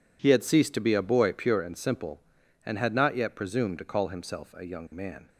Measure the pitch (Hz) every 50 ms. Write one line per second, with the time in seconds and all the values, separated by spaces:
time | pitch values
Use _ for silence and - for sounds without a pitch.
0 | _ _ _ _ - 139 135 117 - - - 160 139 - - 123 104 113 107 101
1 | 95 95 120 123 113 95 87 - - 123 113 98 82 87 90 - - 135 120 -
2 | - 78 73 - _ _ _ _ _ _ _ _ _ 113 110 104 120 113 107 127
3 | 139 147 123 123 117 107 - - 104 92 101 127 123 101 90 - - - - 104
4 | 98 82 95 87 85 - - 80 76 - - 85 92 85 87 82 82 80 - 87
5 | 98 95 85 - - _ _